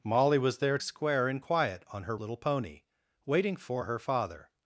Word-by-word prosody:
Molly 130 +6 +5
was 130 -1 +1
there 140 +1 +2
square 140 -4 +1
and 135 0 -3
quiet 145 - 0
on 100 -2 -8
her 115 - -4
little 110 +2 -7
pony, 120 - -3 0.4
waiting 185 +6 +2
for 125 -3 -5
her 120 0 -3
father. 115 -11 -3
130 Hz, 180 wpm, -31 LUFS, 115-140 Hz, 0.4 s, Molly